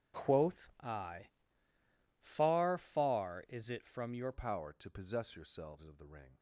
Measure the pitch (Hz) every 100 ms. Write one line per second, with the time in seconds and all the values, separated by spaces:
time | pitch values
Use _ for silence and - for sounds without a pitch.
0 | _ - - 135 165 - - - 127 110
1 | 87 87 - _ _ _ _ _ _ _
2 | _ _ - - 156 170 175 180 - 156
3 | 143 117 92 87 - 120 110 120 - -
4 | 117 120 127 - 120 98 76 - 95 -
5 | 92 117 113 85 80 - 78 76 78 73
6 | 73 76 65 64